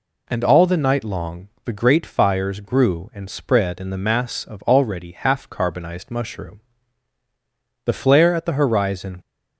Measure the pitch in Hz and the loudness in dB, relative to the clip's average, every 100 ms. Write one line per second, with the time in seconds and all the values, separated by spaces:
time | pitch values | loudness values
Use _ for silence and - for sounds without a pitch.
0 | _ _ _ 117 117 143 180 175 135 139 | _ _ _ -2 4 4 6 2 2 0
1 | 110 92 82 87 98 _ - 104 120 156 | -2 -4 -4 -8 -16 _ -10 0 2 2
2 | - - 101 95 95 98 98 131 120 85 | 0 0 2 2 -2 -6 -2 2 2 0
3 | 95 101 98 - - 123 92 87 95 95 | -8 -12 -12 -12 0 2 2 -4 -6 -4
4 | 101 113 123 - - 107 - 131 120 90 | 0 -2 -2 -10 -10 -6 2 4 2 -4
5 | 87 - 131 135 - - 90 87 85 87 | -8 -4 -2 -2 -6 -2 -2 -2 -8 -10
6 | - 120 117 - 90 107 _ _ _ _ | -6 -6 -6 -10 -14 -16 _ _ _ _
7 | _ _ _ _ _ _ _ _ - - | _ _ _ _ _ _ _ _ -6 -2
8 | 135 139 170 170 - 143 139 110 98 98 | 4 4 4 0 -4 0 2 2 0 -4
9 | 98 92 _ _ _ | -8 -12 _ _ _